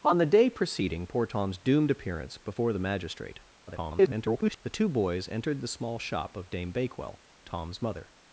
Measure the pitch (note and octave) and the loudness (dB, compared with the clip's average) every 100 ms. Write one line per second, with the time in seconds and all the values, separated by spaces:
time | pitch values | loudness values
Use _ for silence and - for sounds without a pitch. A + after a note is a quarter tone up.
0 | - F3 D#3 G3+ B3 - F3 - F#2 E2 | 6 4 8 8 6 2 -4 0 -2 -2
1 | F2 A#2+ A2+ G#2+ G2 F2+ B2+ D3 D3+ C3+ | -2 -2 0 0 0 0 4 4 4 0
2 | G2 E2 C2 - - G2+ A#2 G2 F#2+ G2 | -2 -6 -8 -10 -8 -2 0 0 0 -2
3 | E2+ - - - - - - - E2 D#2+ | -4 -8 -12 -12 -20 -20 -12 -8 -4 2
4 | F#3+ A2 A2 A2+ G#3+ - - - G#3+ B2 | 4 4 -2 0 0 -2 -10 0 0 2
5 | F#2+ F2+ F2+ A2 D#3 C#3+ B2 - A#2+ A#2 | 2 0 -2 -4 -2 -4 -6 -6 -6 -6
6 | - F#2+ D#2 F#2+ F2+ F#2 F2 G#2 B2+ - | -4 -4 -4 -8 -8 -6 -4 -2 -4 -6
7 | - - _ - - F2 E2 F2 A#2 F#2 | -10 -12 _ -20 -10 -8 -6 -4 -4 -4
8 | - - _ | -12 -20 _